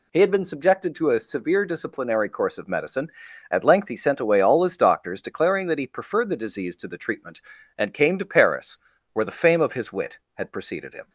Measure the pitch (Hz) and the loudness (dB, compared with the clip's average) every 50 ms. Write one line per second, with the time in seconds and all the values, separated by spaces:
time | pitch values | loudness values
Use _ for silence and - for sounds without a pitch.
0 | _ _ _ 160 202 202 190 196 185 - 185 139 143 185 190 190 - 175 143 - | _ _ _ 2 4 4 4 -2 -2 -4 -8 0 2 2 2 2 0 -8 -4 -2
1 | 165 147 120 110 - - - 131 110 151 180 196 202 175 170 151 - 143 - - | 0 2 2 0 0 -4 -6 -6 -2 0 0 0 0 -2 -4 -6 -6 -8 -8 -6
2 | 127 120 113 110 104 101 - - 101 92 - - 85 95 90 80 73 76 - 131 | -4 0 0 0 0 -2 -2 -2 -2 -2 -2 -6 -8 -4 -4 -4 -4 -4 -6 -6
3 | 147 165 _ - - - - - - - 85 92 - 135 170 202 196 - 120 101 | -6 -6 _ -20 -20 -20 -20 -20 -6 -2 -2 2 6 6 6 6 4 -4 -8 -2
4 | - 147 139 - 127 107 104 98 95 101 135 165 180 180 - - 117 95 85 - | 0 0 0 0 0 2 4 4 6 6 6 4 4 0 2 4 4 4 4 2
5 | _ 87 92 98 - - _ - 156 180 196 190 190 175 160 143 135 - - - | _ -10 -10 -8 -10 -12 _ 0 0 0 0 -2 -2 -4 -4 -4 -4 -8 -10 -14
6 | 117 - - 214 233 208 180 113 113 104 - 101 92 90 82 - - 90 87 87 | -10 -4 -2 -2 -2 -2 -4 -6 -4 -6 -4 -4 -6 -6 -8 -8 -12 -12 -12 -8
7 | - - 107 - _ 87 82 - _ - - - - _ _ - 107 101 - - | -4 -6 -6 -6 _ -18 -18 -18 _ -20 -20 -20 -20 _ _ -4 -4 -4 2 2
8 | 143 160 185 185 190 - - 165 117 87 71 64 - - - _ _ _ _ _ | 2 2 2 -2 -6 0 4 4 4 4 2 -2 -4 -6 -8 _ _ _ _ _
9 | _ _ _ 110 110 - - - - 165 170 165 156 123 - 127 107 - - 95 | _ _ _ -4 -4 -4 -4 2 2 2 4 4 0 -2 -2 -6 -8 -6 -6 -6
10 | - - - _ _ _ _ - 95 - - 101 - - 101 78 - 65 76 67 | -6 -8 -10 _ _ _ _ -10 -10 -8 -8 -8 -8 -6 -8 -8 -12 -14 -16 -18
11 | - _ | -18 _